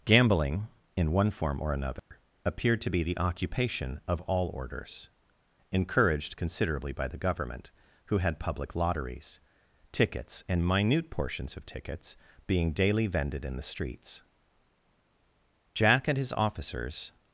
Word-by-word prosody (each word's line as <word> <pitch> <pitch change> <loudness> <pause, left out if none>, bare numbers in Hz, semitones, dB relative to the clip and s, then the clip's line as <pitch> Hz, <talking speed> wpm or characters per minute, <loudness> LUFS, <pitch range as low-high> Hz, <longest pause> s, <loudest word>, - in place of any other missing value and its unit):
Gambling, 105 - +6 0.3
in 85 -4 +2
one 100 +4 +5
form 75 -8 -2
or 75 +1 -1
another, 70 -2 -6 0.3
appeared 115 -2 +2
to 120 - -1
be 90 -3 +2
the 90 +1 -2
occupation 90 - -1
of 90 -1 0
all 90 -2 0
orders, 65 -1 -8 0.6
encouraged 75 -5 +3
considerably 85 -2 -1
by - - -3
the - - -10
government, 65 +1 -3 0.4
who 105 - +2
had 85 -4 0
public - - -5
lotteries, 80 -8 -2 0.5
tickets - - +1
and 85 -2 +2
minute 110 - +3
portions 65 -4 -4
of - - -14
tickets - - -6 0.3
being 85 -4 +2
daily 105 +6 +3
vended 75 -7 -2
in 65 -2 -6
the - - -6
streets. 65 -4 -4 1.5
Jack 120 +6 +6
and 145 -2 +3
his 135 -3 +1
officers 65 - -1
90 Hz, 135 wpm, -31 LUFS, 75-105 Hz, 1.5 s, Gambling